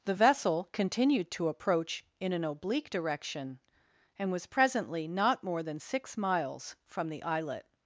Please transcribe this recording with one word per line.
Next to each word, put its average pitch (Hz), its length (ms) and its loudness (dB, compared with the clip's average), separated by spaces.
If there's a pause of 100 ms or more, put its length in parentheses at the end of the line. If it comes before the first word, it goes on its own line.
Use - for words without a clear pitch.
The 196 80 0
vessel 190 580 4
continued 220 600 2
to 170 160 0
approach 165 580 0 (140)
in 185 120 -2
an 170 120 0
oblique 185 480 -4
direction, 147 720 -4 (580)
and 196 140 0
was 180 140 -4
presently 165 640 0
not 202 360 2
more 170 180 -2
than 151 180 -6
six - 380 -6
miles 165 680 -2
from 165 240 -4
the 156 140 -8
islet. 160 440 -4 (180)